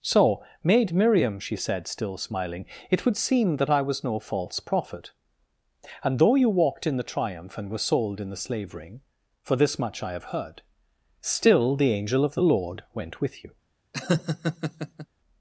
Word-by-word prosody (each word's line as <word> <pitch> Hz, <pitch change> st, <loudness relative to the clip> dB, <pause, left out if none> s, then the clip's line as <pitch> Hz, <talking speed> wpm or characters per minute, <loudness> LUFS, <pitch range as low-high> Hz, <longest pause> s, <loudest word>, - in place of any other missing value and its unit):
"So, -, -, +4 dB, 0.2 s
maid 205 Hz, +1 st, +4 dB
Miriam," 185 Hz, -, +4 dB
she -, -, -5 dB
said, -, -, -3 dB
still 95 Hz, -4 st, -5 dB
smiling, 90 Hz, 0 st, -5 dB, 0.2 s
"it 185 Hz, -, +1 dB
would 245 Hz, -4 st, +3 dB
seem 215 Hz, -, +2 dB
that 140 Hz, +1 st, 0 dB
I 145 Hz, -2 st, +4 dB
was 140 Hz, 0 st, -3 dB
no 120 Hz, -5 st, -1 dB
false 95 Hz, -4 st, -5 dB
prophet, -, -, -4 dB, 0.9 s
and 130 Hz, -1 st, 0 dB
though 160 Hz, -, +7 dB
you 260 Hz, -3 st, +5 dB
walked 170 Hz, -7 st, +1 dB
in 140 Hz, -4 st, 0 dB
the 125 Hz, -, -2 dB
Triumph 95 Hz, -5 st, -6 dB
and 100 Hz, -2 st, -7 dB
were 110 Hz, -, -5 dB
sold 105 Hz, -1 st, 0 dB
in 100 Hz, -2 st, -7 dB
the 95 Hz, -1 st, -6 dB
slave 105 Hz, -7 st, -6 dB
ring, 100 Hz, -, -14 dB, 0.4 s
for 135 Hz, -, +1 dB
this 145 Hz, +2 st, +3 dB
much 120 Hz, -6 st, -4 dB
I 90 Hz, -, -5 dB
have 90 Hz, -, -10 dB
heard, -, -, -7 dB, 0.6 s
still 125 Hz, +4 st, +4 dB
the 140 Hz, -4 st, +3 dB
Angel 110 Hz, +7 st, +1 dB
of 145 Hz, -, -3 dB
the -, -, -2 dB
Lord 95 Hz, -, +2 dB
went -, -, -9 dB
with -, -, -4 dB
you." -, -, -17 dB
130 Hz, 175 wpm, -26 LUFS, 100-160 Hz, 0.9 s, though